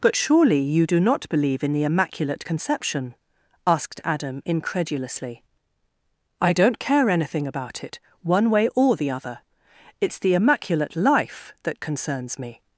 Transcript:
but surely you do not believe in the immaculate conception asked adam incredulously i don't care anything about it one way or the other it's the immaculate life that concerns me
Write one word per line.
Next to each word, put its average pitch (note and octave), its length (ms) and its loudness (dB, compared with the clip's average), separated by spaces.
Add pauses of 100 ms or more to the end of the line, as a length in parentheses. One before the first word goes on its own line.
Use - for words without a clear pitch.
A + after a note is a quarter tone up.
but - 140 2
surely C#4+ 440 4
you D3+ 280 2
do E3+ 120 2
not G#3+ 300 0
believe C#3+ 340 0
in D3 100 0
the D3 100 0
immaculate D#3 640 -2
conception D3+ 720 -4 (520)
asked - 380 -2
adam C#3+ 400 -4
incredulously D3 960 -4 (1000)
i F3 120 4
don't G3+ 260 2
care C4+ 300 2
anything D#3+ 360 0
about C3+ 380 -8
it - 160 -14 (240)
one F#3+ 260 2
way G#3+ 260 2
or B3+ 200 4
the C#3+ 160 -2
other B2+ 300 -8 (580)
it's G3 180 -2
the F#3+ 160 2
immaculate F3+ 600 2
life G3+ 580 0 (100)
that - 180 -6
concerns C#3 580 -6
me A#2+ 220 -12 (160)